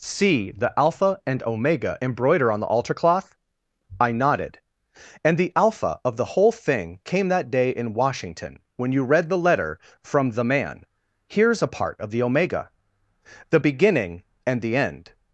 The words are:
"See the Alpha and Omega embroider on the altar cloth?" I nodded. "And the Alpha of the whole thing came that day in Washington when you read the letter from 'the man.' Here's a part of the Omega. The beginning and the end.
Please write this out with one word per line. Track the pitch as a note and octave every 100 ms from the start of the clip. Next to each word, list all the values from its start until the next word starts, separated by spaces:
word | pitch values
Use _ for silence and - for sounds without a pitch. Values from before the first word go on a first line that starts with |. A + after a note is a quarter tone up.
"See | - - G3+ C#3 F#2+
the | G2 A#2 -
Alpha | D3+ - G3 F#3+ -
and | C3
Omega | A#2 A2 C3+ D#3 G2+ -
embroider | B2+ A#2 B2+ F3 A#2+
on | G#2+
the | G#2+
altar | A2+ -
cloth?" | C#3+ E3 F3+ - _ _ _ _ _ _ F#2+
I | A#2+
nodded. | A#2 C#3 A#2 D#2+ - _ _ _ - - - D3+
"And | E3+
the | F3+ D#3+
Alpha | G#3+ G#3+ F2+ D#2 B2
of | A#2
the |
whole | A2 - G#3+
thing | A3 - B2+ E2 F2
came | - F#3 F#3+
that | F#3 B2+
day | C3 B2+
in | A#2 A#2+
Washington | G#2+ C3+ C3 F2+ D#2+ D2 C2+ _
when | - B2
you | C3+
read | B2+ D#3 D#3+
the | F#3
letter | E3+ C#3+ D#2 D#2 - _
from | - C#3+ C3
'the | A2
man.' | A#2+ C#3 F2 B1 _ _ _ _ _
Here's | G3+ A#3 A3+
a | C#3+
part | - E2+ -
of | G#2
the | A#2
Omega. | B2 C3+ F3+ F2 - _ _ _ _ _ - - -
The | D#3+
beginning | D3 C3 G3 D#3 F#2 E2+ _ _
and | - B2+
the | A2+
end. | B2 A2 C#2+ - _ _